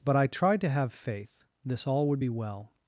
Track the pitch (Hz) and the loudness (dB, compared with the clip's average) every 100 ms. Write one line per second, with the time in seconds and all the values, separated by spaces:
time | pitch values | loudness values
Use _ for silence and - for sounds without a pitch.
0 | - 139 139 - 185 208 175 139 131 - | 4 4 2 2 2 2 0 0 -2 -4
1 | - 101 101 _ _ _ 131 123 139 135 | -8 -8 -10 _ _ _ -6 -4 0 0
2 | 147 143 127 113 107 101 107 _ | 2 0 -2 -2 -6 -8 -14 _